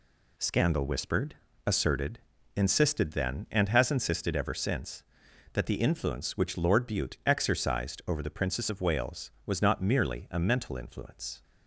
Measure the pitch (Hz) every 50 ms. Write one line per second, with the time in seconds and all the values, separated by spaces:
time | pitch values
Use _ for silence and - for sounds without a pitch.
0 | _ _ _ _ _ _ _ _ - - - 113 90 87 78 71 69 69 71 69
1 | - - 80 87 139 151 - _ _ _ _ _ _ 110 104 - - - 69 65
2 | 69 90 113 - - _ _ _ _ - _ 101 98 95 - - 151 143 - -
3 | 98 78 - - 65 64 65 69 - _ - 110 101 92 104 120 127 - 147 131
4 | - - - - - 87 76 76 71 - 64 - - - 87 65 65 - - -
5 | _ _ _ _ _ - - - - - _ 101 98 - 107 - 113 127 170 -
6 | - 85 62 65 - - - - 92 - - 92 85 87 98 120 123 117 110 92
7 | 69 67 - _ _ 139 143 - - - 95 - - - 62 60 62 69 - -
8 | - - 82 76 73 76 - - 95 92 - - - - 104 98 92 87 78 67
9 | 60 65 - - - - _ _ _ - 101 90 104 101 - - 92 98 127 135
10 | 95 65 60 60 - - - 87 85 98 123 123 - - 65 64 58 - - -
11 | 55 - - - - - - - _ _ _ _ _